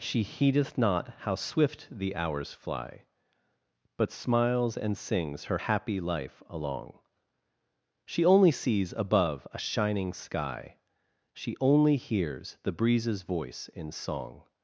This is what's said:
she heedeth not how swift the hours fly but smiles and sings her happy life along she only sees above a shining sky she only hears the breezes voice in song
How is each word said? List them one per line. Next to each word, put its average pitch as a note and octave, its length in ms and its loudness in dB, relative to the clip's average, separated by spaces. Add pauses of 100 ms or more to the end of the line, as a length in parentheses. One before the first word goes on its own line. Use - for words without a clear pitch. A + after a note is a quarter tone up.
she A#2 220 0
heedeth C#3 560 0
not G2 400 2
how G2 160 -2
swift - 560 0
the F#2+ 240 -4
hours D#2+ 380 -2
fly A#1+ 520 -8 (920)
but G#2+ 140 2
smiles A#2+ 640 0
and G#2 220 -2
sings D#2+ 480 -4
her F#2 140 -2
happy G2+ 460 -2
life E2+ 480 -4
along C#2+ 500 -8 (1040)
she - 200 0
only F#3 280 8
sees G2+ 400 0
above F#2 600 2
a - 60 -8
shining G#2 540 -2
sky C#2 680 -6 (540)
she - 280 -8
only D3 340 4
hears F2+ 680 -4
the F#2+ 100 -2
breezes A2+ 500 0
voice D#2+ 460 -6
in D#2 220 -10
song C2+ 520 -8 (200)